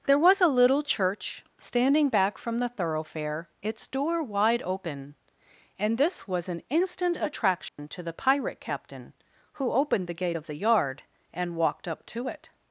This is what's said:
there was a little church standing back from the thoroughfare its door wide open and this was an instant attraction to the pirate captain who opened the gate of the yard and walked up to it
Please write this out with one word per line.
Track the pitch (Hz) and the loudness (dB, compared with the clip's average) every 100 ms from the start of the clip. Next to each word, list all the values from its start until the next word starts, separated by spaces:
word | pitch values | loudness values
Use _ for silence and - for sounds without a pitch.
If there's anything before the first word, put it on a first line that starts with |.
| - | 4
there | 285 | 6
was | 339 392 | 6 6
a | 349 | 4
little | 254 247 277 | 6 6 4
church | 294 - 190 202 - - _ _ | 0 0 0 -2 -10 -12 _ _
standing | - 240 254 294 285 | -4 0 4 4 4
back | 220 190 - | 4 2 0
from | 233 233 | -6 -2
the | 240 | -4
thoroughfare | 247 170 156 156 156 151 156 175 _ | -2 -2 -2 -4 -6 -4 -4 -8 _
its | 214 220 - | -8 -8 -6
door | 269 302 339 | -4 -2 -2
wide | 254 202 214 233 | -2 0 2 2
open | - 190 165 139 139 - _ _ _ - _ - | -2 -4 -6 -8 -10 -16 _ _ _ -20 _ -4
and | 214 226 | -2 2
this | 320 - - | 0 0 -4
was | 180 175 | -4 -2
an | 170 _ | -8 _
instant | 311 370 - 359 349 | -2 0 -2 -2 0
attraction | 302 - 202 180 - - 147 | -4 0 0 0 -8 -12 -10
to | - | -8
the | 165 | -8
pirate | - 262 285 220 - | -2 0 2 0 -6
captain | - 143 - 135 127 - _ _ _ | -6 -6 -6 -14 -14 -18 _ _ _
who | - 262 | -4 0
opened | 202 294 214 175 | 2 2 0 0
the | 175 | -2
gate | 180 | -2
of | 165 - | -2 -6
the | 151 | -2
yard | 208 220 139 139 _ _ _ | 2 4 2 -4 _ _ _
and | 180 175 165 | -6 -4 0
walked | 160 - - | 0 0 -8
up | 160 - | -8 -8
to | 226 247 | -6 -6
it | - - _ _ | -8 -16 _ _